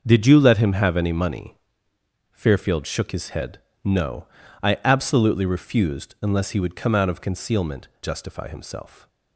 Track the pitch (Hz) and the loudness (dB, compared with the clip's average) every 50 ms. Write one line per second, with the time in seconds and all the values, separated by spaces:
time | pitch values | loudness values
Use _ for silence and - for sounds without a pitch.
0 | _ 113 117 113 104 127 147 151 139 123 113 104 117 101 95 95 107 92 85 87 | _ 4 2 4 6 6 6 8 8 6 4 4 2 0 2 0 0 0 0 0
1 | 85 85 82 85 90 85 67 50 - - _ _ _ _ _ _ _ _ _ _ | -2 0 0 0 -2 -2 -4 -8 -12 -16 _ _ _ _ _ _ _ _ _ _
2 | _ _ _ _ _ _ _ _ - 117 104 95 - 101 87 76 71 - - - | _ _ _ _ _ _ _ _ 2 2 2 2 2 -2 -2 -2 -4 -6 -4 -6
3 | 107 - - 87 - - - 80 65 62 - - _ _ _ _ _ 98 98 92 | -4 -4 -6 -8 -8 -8 -8 -8 -8 -8 -12 -20 _ _ _ _ _ 0 0 0
4 | 80 67 58 80 - _ _ - - - - - - 101 104 - - 131 135 135 | 0 -2 -6 -10 -14 _ _ -20 -20 -20 -16 -4 -2 -2 -2 0 2 0 2 2
5 | - - - 127 110 107 - 90 95 90 92 87 - - - 120 98 80 69 69 | 0 0 2 2 2 2 2 0 -2 -2 -2 -4 -6 -2 0 0 0 0 -2 -6
6 | - _ - _ - 104 101 98 95 - - 104 90 87 - - - 120 110 101 | -12 _ -12 _ -2 0 0 0 -2 -2 -2 -2 -4 -4 -6 -6 -4 -2 0 0
7 | 95 92 85 - - 98 92 - - - 117 104 90 78 69 62 - _ _ _ | 0 0 -4 -6 -6 -6 -6 -6 -4 -2 -2 -2 -2 -2 -6 -10 -14 _ _ _
8 | - - 76 - - - - - - - 76 - - - - - - - - - | -8 -8 -8 -8 -10 -12 -12 -12 -12 -12 -14 -14 -12 -12 -12 -12 -14 -16 -20 -20
9 | - _ _ _ _ _ _ | -20 _ _ _ _ _ _